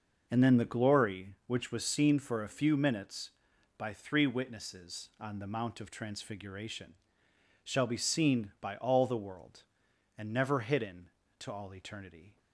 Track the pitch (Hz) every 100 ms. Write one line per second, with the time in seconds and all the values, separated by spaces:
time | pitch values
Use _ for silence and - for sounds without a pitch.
0 | _ _ _ 120 131 123 113 120 127 143
1 | 110 92 95 98 - 123 - 117 - -
2 | 147 147 - 113 104 - 147 147 143 107
3 | 98 - - _ _ _ _ _ 110 101
4 | - 147 143 120 127 110 - 92 87 -
5 | - _ 107 101 98 107 117 - 104 -
6 | 110 104 - 104 101 95 110 - 95 85
7 | _ _ _ _ _ _ - 135 120 120
8 | - - 156 123 104 _ 101 101 123 131
9 | 123 120 101 90 58 - _ _ _ _
10 | _ - 107 117 135 143 107 143 104 90
11 | 90 _ _ _ - 104 101 95 - 104
12 | 92 80 92 _ _